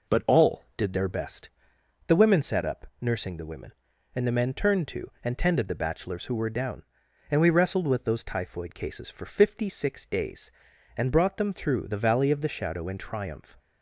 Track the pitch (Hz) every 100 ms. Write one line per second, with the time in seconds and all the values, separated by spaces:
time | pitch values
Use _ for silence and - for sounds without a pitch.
0 | _ 113 - 139 151 - _ - 101 95
1 | 95 92 73 - - _ _ _ _ _
2 | - 170 220 185 - 98 78 - - _
3 | 120 117 98 82 80 73 - _ _ _
4 | _ 131 123 123 123 135 208 196 151 -
5 | - _ 120 131 175 165 98 85 80 82
6 | - 87 - 117 110 113 131 69 _ _
7 | _ _ - 147 170 165 175 185 160 127
8 | - 113 - 95 92 - 87 - - -
9 | - - - - 208 - 208 - 139 -
10 | - 95 82 - - _ _ _ _ -
11 | 127 151 190 - 208 185 - 120 95 101
12 | 113 120 139 147 147 - 90 85 85 98
13 | - 107 95 73 - - _ _